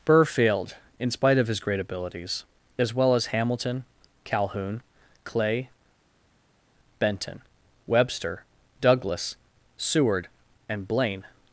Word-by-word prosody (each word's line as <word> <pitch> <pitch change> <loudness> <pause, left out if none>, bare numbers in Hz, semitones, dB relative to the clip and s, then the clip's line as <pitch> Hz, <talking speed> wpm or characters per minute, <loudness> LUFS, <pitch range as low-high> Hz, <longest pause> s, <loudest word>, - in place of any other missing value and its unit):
Burr 160 +1 +8
failed, 115 -9 +2 0.2
in 125 0 -1
spite 135 +2 +5
of 125 -3 +4
his 110 -3 -1
great 100 -1 -1
abilities, 90 -1 -5 0.3
as 120 -2 +1
well 130 0 +5
as 120 -2 +2
Hamilton, 125 +3 -1 0.4
Calhoun, 100 +1 -2 0.4
Clay, 115 +3 -1 1.3
Benton, 105 -2 -1 0.5
Webster, - - +1 0.4
Douglas, 125 0 +3 0.4
Seward, - - +2 0.4
and 105 -3 -5
Blaine. 110 -3 0
115 Hz, 105 wpm, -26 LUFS, 100-125 Hz, 1.3 s, Burr